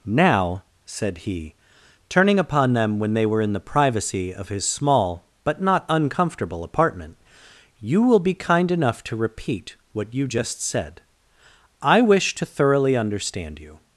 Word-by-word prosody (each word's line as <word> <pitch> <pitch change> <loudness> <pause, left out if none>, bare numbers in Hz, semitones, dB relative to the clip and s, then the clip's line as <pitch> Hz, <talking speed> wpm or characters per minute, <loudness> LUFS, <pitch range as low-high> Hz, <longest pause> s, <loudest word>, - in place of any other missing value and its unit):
Now," 90 0 +2 0.2
said 100 -6 -6
he, 80 -3 -9 0.5
turning 190 +2 +5
upon 140 -7 +2
them 110 -3 0
when 105 0 -1
they 110 0 +1
were 110 0 +1
in 105 -1 -1
the 100 - -4
privacy 105 -10 -1
of 95 0 -13
his 100 -2 -3
small 120 - +1 0.2
but 150 +4 -2
not 190 -3 +2
uncomfortable 155 - -1
apartment, 90 - -2 0.6
"you 170 - +1
will 240 -3 +6
be 185 0 -1
kind 175 0 +1
enough 120 -10 0
to 115 - -7
repeat 110 0 -6 0.2
what 110 +3 -7
you 135 0 -2
just 120 -2 -4
said. - - -4 0.8
I 220 - +6
wish 200 -5 +4
to 170 - -4
thoroughly 140 -3 +2
understand 100 -8 -5
you." 75 0 -21
115 Hz, 155 wpm, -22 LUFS, 100-160 Hz, 0.8 s, will